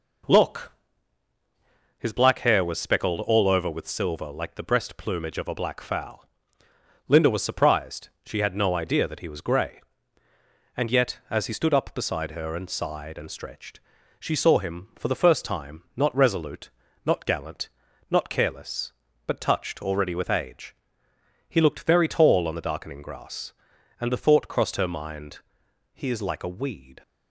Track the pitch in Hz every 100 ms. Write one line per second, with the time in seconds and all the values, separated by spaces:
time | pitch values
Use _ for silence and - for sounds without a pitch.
0 | _ _ - 190 165 - - _ _ _
1 | _ _ _ _ _ _ _ _ _ _
2 | 113 104 127 127 120 104 87 82 - 104
3 | 92 85 - 113 95 95 85 78 - -
4 | 95 82 73 76 82 - 85 120 - -
5 | - 87 80 90 87 82 85 - - 90
6 | 73 - _ _ _ _ _ _ _ _
7 | - 143 147 107 - - 147 90 69 -
8 | - _ - 107 104 92 98 87 82 151
9 | 82 78 82 76 - 127 - - _ _
10 | _ _ _ _ _ _ _ - 117 123
11 | 127 - _ 110 104 110 160 139 - -
12 | - 85 80 80 80 82 92 - 78 76
13 | 76 80 78 - 65 - - - _ _
14 | _ _ - 156 170 135 87 85 92 -
15 | 131 127 175 156 - 90 71 80 _ -
16 | 147 131 131 95 76 - - _ _ _
17 | - - - 80 73 - - _ _ _
18 | _ 175 - - 98 67 - - - _
19 | _ _ - - - 110 - - 95 98
20 | 90 87 90 98 67 - - _ _ _
21 | _ _ _ _ _ 165 156 - - 175
22 | 160 - 156 95 85 82 82 78 - 71
23 | 73 69 - - - _ _ _ _ _
24 | 120 123 - 147 - - 107 - 92 82
25 | 78 76 76 - _ _ _ _ _ _
26 | 131 113 98 80 92 92 135 80 65 -
27 | _ _ _